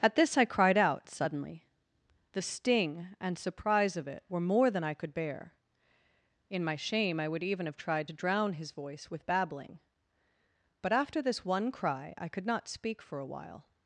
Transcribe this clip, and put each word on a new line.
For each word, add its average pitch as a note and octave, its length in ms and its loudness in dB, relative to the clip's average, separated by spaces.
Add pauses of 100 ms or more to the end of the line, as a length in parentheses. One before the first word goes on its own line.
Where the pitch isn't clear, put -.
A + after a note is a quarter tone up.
At A3 140 4
this D#4 220 6
I B3+ 80 8
cried F#3+ 320 6
out F3+ 320 2
suddenly. D3 580 -4 (680)
The F#3+ 80 -4
sting F3+ 640 0 (120)
and F3+ 180 -2
surprise G#3 580 0
of D3 120 -6
it - 200 -10
were F3 140 -2
more G#3 280 4
than F#3+ 140 0
I D3+ 100 -2
could D3+ 200 -8
bear. D3+ 400 -6 (960)
In F#3 140 -2
my D#3 120 0
shame F#3 440 0
I D#3 80 0
would D#3+ 160 -2
even F#3 220 -2
have D#3 120 -6
tried D#3 320 -2
to D#3+ 60 -12
drown G3 400 0
his D#3 180 -8
voice C#3+ 400 -12
with D#3+ 160 -10
babbling E3 540 -2 (1080)
but F#3 60 2
after C#4+ 280 2
this B3+ 240 -2
one F#3+ 260 2
cry C#3+ 460 -4
I E3 120 -8
could F#3+ 160 -8
not A3+ 240 -4
speak - 320 -8
for - 180 -10
a C#3 60 -8
while. C#3+ 400 -12 (200)